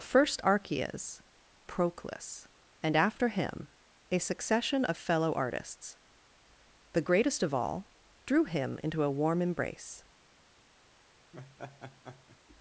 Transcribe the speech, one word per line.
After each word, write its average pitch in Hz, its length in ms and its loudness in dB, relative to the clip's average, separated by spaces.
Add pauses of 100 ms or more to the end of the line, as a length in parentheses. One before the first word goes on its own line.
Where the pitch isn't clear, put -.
First - 420 4
Archias, - 760 0 (420)
Proclus, - 840 -4 (340)
and 156 140 2
after 208 320 4
him 165 420 -4 (400)
a 180 80 2
succession 233 680 0
of 165 100 -2
fellow 160 380 0
artists - 640 -6 (920)
the 170 100 2
greatest 180 420 2
of 143 100 0
all 120 380 -2 (340)
drew 302 180 4
him 135 380 -2
into 160 220 0
a 143 60 2
warm 156 300 2
embrace. - 640 -4 (2500)